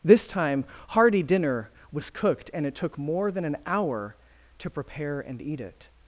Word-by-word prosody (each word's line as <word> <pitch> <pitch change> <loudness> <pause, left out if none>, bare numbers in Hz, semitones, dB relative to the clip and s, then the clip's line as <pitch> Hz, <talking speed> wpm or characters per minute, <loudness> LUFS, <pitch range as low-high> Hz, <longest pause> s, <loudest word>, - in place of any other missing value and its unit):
This 220 +2 +9
time 145 -9 0 0.2
hearty 225 -4 +7
dinner 140 -11 +1 0.2
was 150 0 -5
cooked, 210 - 0
and 160 -4 -2
it 140 - -4
took 170 -4 -5
more 165 +8 -1
than 190 -3 -3
an 145 -1 -2
hour 120 - -1 0.4
to - - -7
prepare 145 -1 -6
and 130 -3 -11
eat 150 +1 -6
it. - - -14
155 Hz, 180 wpm, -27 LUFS, 140-190 Hz, 0.4 s, This